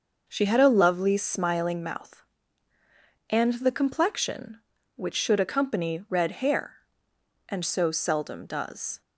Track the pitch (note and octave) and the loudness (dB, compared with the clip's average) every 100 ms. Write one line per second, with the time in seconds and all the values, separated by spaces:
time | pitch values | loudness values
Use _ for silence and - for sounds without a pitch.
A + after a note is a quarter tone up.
0 | _ _ _ - G3+ A#3 C#4 G#3+ F3+ F3+ | _ _ _ -2 2 6 6 8 6 4
1 | F#3+ G3 - - F3 E3+ E3+ F3 E3 - | 0 0 -2 -2 0 0 -2 -4 -6 -10
2 | - - _ _ _ _ _ _ _ _ | -12 -20 _ _ _ _ _ _ _ _
3 | _ _ _ A3+ A#3 A#3+ B3+ B3+ C#4 - | _ _ _ 0 2 2 -2 0 -2 2
4 | F#4 - - - - A3 _ _ _ - | 0 0 -6 -6 -12 -18 _ _ _ -8
5 | F3+ - - G3+ F#3+ C4+ C4+ F#3+ E3 E3 | -6 -4 0 2 2 0 0 0 -2 -4
6 | - F3+ E3+ - C4+ A3+ - - _ _ | -2 0 0 0 0 0 -4 -20 _ _
7 | _ _ _ _ - F#3+ E3+ - E3 D#3+ | _ _ _ _ -8 -6 -4 0 0 0
8 | - D#3 D3+ F2+ G#2 D3+ - - - - | -2 -2 -4 -12 -8 -8 -8 -10 -12 -12
9 | _ | _